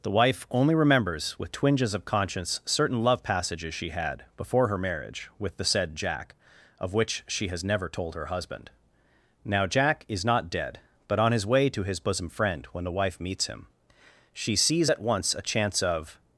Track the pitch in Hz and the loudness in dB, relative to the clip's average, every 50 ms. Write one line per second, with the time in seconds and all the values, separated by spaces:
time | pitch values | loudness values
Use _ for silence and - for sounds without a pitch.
0 | - 110 98 107 120 131 127 - - _ - 123 135 151 165 160 156 147 139 127 | -2 2 4 6 6 6 4 0 -6 _ 2 4 4 4 6 6 6 6 6 6
1 | 107 90 82 78 - - - - 92 90 - - - 139 143 131 131 107 101 95 | 4 0 -2 -4 -6 -8 -6 -8 -8 -8 -4 0 2 4 4 4 2 0 -2 -4
2 | - - - 104 98 92 - 95 87 - - - _ - - - 151 - 123 117 | -2 0 0 2 2 0 -2 -6 -4 -4 -6 -6 _ -4 0 0 0 0 0 2
3 | 113 120 127 - - - 101 90 87 - 87 80 82 80 76 - - 82 76 87 | 2 2 2 2 0 -2 -2 0 0 -4 -6 -6 -8 -8 -8 -8 -8 -6 -6 -4
4 | 80 76 67 64 - _ _ - - - - 123 127 107 101 92 92 92 87 76 | -4 -4 -6 -8 -14 _ _ -12 -6 0 2 2 2 2 0 -2 -2 -4 -4 -6
5 | 60 52 - - - - _ _ 104 92 - - 95 - - 101 90 82 78 76 | -8 -10 -12 -14 -14 -16 _ _ -8 -8 -6 -4 -2 0 0 0 -2 -2 -6 -6
6 | 98 90 78 64 - _ - _ _ - - - - _ _ _ - 90 92 110 | -4 -4 -4 -6 -8 _ -20 _ _ -20 -20 -20 -20 _ _ _ -8 -2 0 0
7 | 113 - - - - - - - 110 90 87 87 90 98 104 101 92 82 - - | 0 0 -2 -8 -6 -8 -6 -4 -4 -4 -4 -4 -2 0 0 0 -2 -6 -6 -6
8 | 87 82 78 85 73 78 90 90 85 _ - - - - _ _ _ _ _ _ | -6 -6 -6 -8 -6 -4 -6 -6 -6 _ -12 -14 -14 -20 _ _ _ _ _ _
9 | _ _ _ _ _ _ _ _ _ 110 101 98 98 92 - 131 139 147 156 - | _ _ _ _ _ _ _ _ _ -2 0 0 0 2 2 2 4 4 2 0
10 | - - 110 92 90 117 117 120 - 87 - 87 73 62 - - _ _ _ _ | -4 -6 -4 -2 2 2 2 2 0 -2 -4 -4 -4 -4 -8 -14 _ _ _ _
11 | _ - 104 101 110 113 117 113 95 104 123 135 139 135 - 107 95 95 95 - | _ -2 2 4 4 4 4 2 2 2 2 4 4 2 0 -2 -4 -4 -4 -2
12 | _ 107 95 - 90 82 - - 110 101 87 71 - - - 87 87 90 87 95 | _ -2 -2 -2 -4 -8 -2 0 0 0 0 -4 -8 -10 -8 -6 -6 -4 -2 0
13 | 98 95 - - 104 92 95 - - - 55 - - _ _ _ _ _ _ _ | 0 -2 -2 -4 -6 -6 -4 -4 -4 -6 -6 -14 -16 _ _ _ _ _ _ _
14 | - - _ _ _ _ _ - - 127 107 - - - 156 170 165 147 151 - | -20 -20 _ _ _ _ _ -6 -2 0 0 2 2 2 2 2 2 2 2 0
15 | 101 117 113 95 90 - - - - - - 117 104 104 - - - 90 85 80 | 0 0 0 0 0 -2 -4 -4 -6 -2 0 0 0 2 0 0 0 0 0 -2
16 | 78 - - _ _ _ _ | -4 -10 -18 _ _ _ _